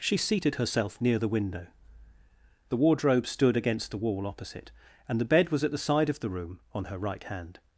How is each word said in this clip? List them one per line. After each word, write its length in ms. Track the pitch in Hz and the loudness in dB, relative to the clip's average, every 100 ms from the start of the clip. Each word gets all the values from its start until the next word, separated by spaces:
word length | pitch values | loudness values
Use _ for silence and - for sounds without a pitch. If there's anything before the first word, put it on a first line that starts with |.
She 160 | - 196 | 0 -2
seated 380 | - 214 151 | 0 0 0
herself 420 | - 117 123 101 - | 0 -2 0 -2 0
near 180 | 123 113 | 0 2
the 80 | 110 | 0
window. 400 | 110 101 87 90 _ - - - - _ _ _ _ _ | 0 -2 -6 -12 _ -20 -20 -20 -20 _ _ _ _ _
The 80 | 120 | 2
wardrobe 500 | 156 156 147 127 120 | 4 4 4 4 0
stood 300 | - 131 120 | 2 2 4
against 340 | 120 110 - | 0 -2 -6
the 60 | 104 | -4
wall 300 | 113 95 98 | -4 -2 -6
opposite, 440 | - - - - - - _ - | -8 -14 -14 -18 -20 -20 _ -4
and 100 | 113 | -2
the 60 | |
bed 240 | 120 156 175 | 4 4 4
was 120 | 147 | 0
at 80 | 147 | 0
the 40 | 147 | -2
side 320 | - 147 151 | 0 2 2
of 120 | 143 | -2
the 80 | 113 | -6
room 320 | 90 87 90 _ | -6 -8 -12 _
on 120 | 107 | -10
her 120 | 92 95 | -8 -6
right 280 | 101 95 | -6 -6
hand. 340 | - 95 85 87 _ | -10 -10 -10 -16 _